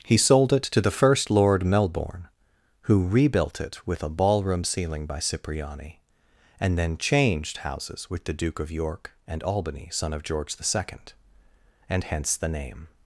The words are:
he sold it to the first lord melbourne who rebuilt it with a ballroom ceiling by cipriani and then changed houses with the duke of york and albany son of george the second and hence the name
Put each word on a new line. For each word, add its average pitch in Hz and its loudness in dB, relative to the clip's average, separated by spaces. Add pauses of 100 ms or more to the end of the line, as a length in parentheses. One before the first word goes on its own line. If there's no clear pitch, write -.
he 113 4
sold 131 6
it 135 4
to - 2
the 101 2
first - 4
lord 101 6
melbourne 92 0 (560)
who 98 4
rebuilt 101 2
it - -10
with 90 -4
a 76 -6
ballroom 95 2
ceiling 80 -4
by 71 -8
cipriani 76 -8 (600)
and 90 2
then 82 0
changed 113 0
houses - -10
with 87 -8
the 85 -4
duke 80 -4
of 78 -6
york 78 -6 (160)
and 82 -8
albany 85 -6
son 80 -4
of 76 -6
george 76 -6
the - -16
second - -6 (760)
and 92 0
hence - -4
the 80 -4
name 73 -8 (180)